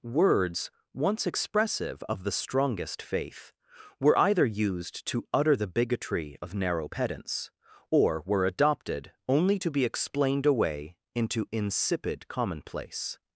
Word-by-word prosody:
Words 115 - +2 0.2
once 195 - +1
expressive 215 +1 0
of 95 - -3
the 100 - -2
strongest 130 -2 -1
faith - - -6 0.5
were 145 +3 +6
either 200 -7 +5
used 100 -5 -3
to - - -2
utter 150 0 +5
the 105 -6 -3
bigotry 115 - -2
of 90 +3 -9
narrow 90 -5 -1
pedants, - - -4 0.4
or 80 -1 +4
were 95 -1 +2
adopted 95 - 0 0.2
only 180 +10 +4
to 175 -3 -2
be 140 -4 +2
explained 140 +3 0
away 85 - +1 0.2
into 115 -1 -1
insipid 105 -3 -1
commonplace. 75 -3 -5
115 Hz, 125 wpm, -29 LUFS, 90-145 Hz, 0.5 s, were